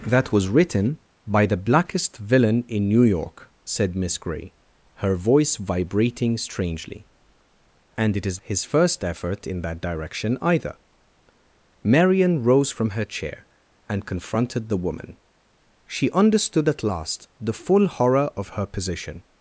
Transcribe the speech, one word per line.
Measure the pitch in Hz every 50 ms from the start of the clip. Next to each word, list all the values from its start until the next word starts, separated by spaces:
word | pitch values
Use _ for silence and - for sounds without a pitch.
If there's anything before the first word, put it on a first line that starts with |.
| -
"That | 107 120 127 131 -
was | - 104 95
written | 92 104 147 180 175 - 101 98 120 160 - _ _ _ _ _
by | 107 101 104 104
the | 98 104 90
blackest | 95 110 131 160 180 - - 180 - - -
villain | - 104 101 127 131 120 107 113 120 120
in | - 117 104 101 101
New | 107 117 123
York," | 113 95 82 65 - _ - - _ _ _ _
said | - - - 104 92 90
Miss | 95 92 85 -
Gray, | - - 92 78 76 78 - _ _ _ _ _ _ _ _ _
her | - - 98 95
voice | 90 90 110 131 151 151 143 -
vibrating | - 101 95 92 90 90 90 - 101 113 123 120 - 123 117 117 110
strangely, | - - - - 95 85 82 78 - - - - - _ _ _ _ _ _ _ _ _ _ _ _ _ _ _ _ _ _
"and | - 110 110 95
it | 101 -
is | 101 92 92
his | _ - 104 95
first | - - - 151 175 175 - - 98
effort | 87 85 - - 87 98 - -
in | - 92 90
that | 82 82 82 82
direction | - 87 85 80 78 80 - - - 107 123 -
either." | - 170 175 143 - - - _ _ _ _ _ _ _ _ _ _ _ _ _ _ _ _ _ _ _ _ _ -
Marion | 104 123 156 180 185 190 190 185 180 175 143
rose | 110 120 127 139 143 -
from | - - 113 110
her | 101 113 107
chair | - - - - 73 - - - _ _ _ _ _ _ _ _ -
and | 104 101 -
confronted | - 95 90 - - - 113 123 120 - 120 110 110
the | 107 92
woman. | 87 87 73 - - - - _ _ _ _ _ _ _ _ _ _ _ _ _ _
She | _ - - 143 -
understood | - 180 208 220 208 208 - - - 165 147 151
at | 143 - -
last | 107 95 82 80 - - - - _ _ _
the | 107 113 107
full | - - - 185 202 202 175
horror | - - 127 123 131 135 143 143 _ 113
of | 98 -
her | - - 98
position. | - - 101 90 92 87 - - 80 76 90 - _ _ _